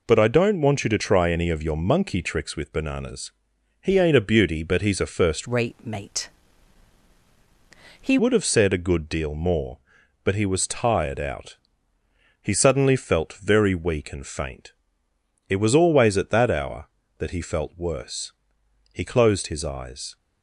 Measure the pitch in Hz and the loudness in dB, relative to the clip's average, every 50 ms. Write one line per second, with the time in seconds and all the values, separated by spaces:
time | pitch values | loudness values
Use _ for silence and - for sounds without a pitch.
0 | _ - - 110 107 113 117 156 185 208 214 170 139 139 143 135 - 117 107 101 | _ 4 4 4 4 4 4 4 2 2 0 2 2 2 2 2 0 -2 -2 -2
1 | - - 104 92 87 87 85 82 85 85 82 76 78 78 76 78 82 98 143 185 | 2 2 2 4 4 2 0 0 0 -2 -2 -2 -2 -4 -2 -2 0 0 0 0
2 | 196 - - 90 82 - - 80 - - - 80 73 _ - 82 78 76 69 69 | 0 -2 -4 -4 -4 -4 -6 -6 -6 -6 -8 -10 -10 _ -6 -6 -6 -4 -8 -8
3 | 69 64 62 - - - _ _ _ _ _ _ _ _ _ _ _ - 196 190 | -10 -12 -12 -14 -16 -16 _ _ _ _ _ _ _ _ _ _ _ 2 2 4
4 | 180 170 147 123 101 - 110 113 98 80 82 78 80 - 90 92 101 107 95 - | 4 6 4 4 4 4 4 4 4 4 0 -6 -2 -2 -2 0 0 -2 -2 -2
5 | 80 - - - 95 82 78 - - 123 120 120 120 120 - _ - 110 107 101 | -4 -6 0 0 2 2 2 -4 -6 -4 -4 -4 -4 -4 -8 _ -12 -10 -10 -10
6 | 104 - _ - - - _ _ _ _ _ _ _ _ _ _ _ _ _ _ | -12 -10 _ -12 -12 -12 _ _ _ _ _ _ _ _ _ _ _ _ _ _
7 | _ _ _ _ _ _ _ _ _ _ _ _ _ _ - _ - - - _ | _ _ _ _ _ _ _ _ _ _ _ _ _ _ -20 _ -20 -20 -20 _
8 | - - 269 269 208 254 262 208 - - - 120 104 95 98 90 85 92 87 82 | -2 0 2 2 2 2 2 0 0 2 4 4 4 4 2 0 0 0 0 0
9 | 76 76 - 80 78 73 73 76 82 90 87 78 67 65 65 _ _ _ _ _ | -2 -4 -6 -4 -4 -6 -6 -4 -2 0 0 -2 -2 -6 -12 _ _ _ _ _
10 | _ _ _ _ _ 101 98 107 104 95 95 92 - - - - - 120 110 90 | _ _ _ _ _ -2 -2 0 -2 -2 -2 -2 -4 -6 -6 -2 0 0 0 0
11 | 78 69 69 65 71 69 58 50 - - - _ _ _ _ _ _ _ _ _ | 0 -2 -4 -6 -6 -8 -8 -10 -14 -20 -20 _ _ _ _ _ _ _ _ _
12 | _ _ _ _ _ _ _ _ _ - 101 - - 139 131 139 139 135 135 127 | _ _ _ _ _ _ _ _ _ -4 -2 2 4 4 4 4 2 2 2 0
13 | - - 95 82 78 _ - - 101 98 104 107 107 98 95 85 80 87 80 73 | 0 -2 -2 -2 -2 _ -12 -10 0 2 2 4 4 2 0 -2 -2 -4 -4 -4
14 | 69 - - 69 67 - - - 73 65 58 - _ - _ _ _ _ _ _ | -8 -10 -14 -14 -14 -12 -10 -10 -10 -10 -10 -16 _ -20 _ _ _ _ _ _
15 | _ _ _ _ _ _ _ _ _ _ 95 98 107 110 123 156 175 170 156 139 | _ _ _ _ _ _ _ _ _ _ -2 0 0 2 4 4 4 4 6 6
16 | 120 110 92 98 - _ - 110 123 113 90 73 69 65 62 58 - _ _ _ | 4 4 4 0 -2 _ 2 0 2 2 0 -2 -4 -6 -8 -12 -16 _ _ _
17 | _ _ _ _ 82 78 - 87 80 - - 80 73 - _ 87 85 85 78 65 | _ _ _ _ -10 -6 -6 -8 -6 -4 -6 -6 -6 -6 _ -8 -6 -6 -6 -6
18 | - - - - - - _ _ _ _ _ _ _ _ _ _ _ _ _ - | -10 -12 -12 -12 -12 -14 _ _ _ _ _ _ _ _ _ _ _ _ _ -10
19 | 90 - - 123 117 110 101 92 - - 85 73 80 76 69 65 64 62 64 - | -10 -2 2 4 4 4 2 0 -4 -8 -8 -8 -8 -8 -8 -10 -12 -14 -14 -14
20 | - - - _ _ _ _ _ | -16 -16 -16 _ _ _ _ _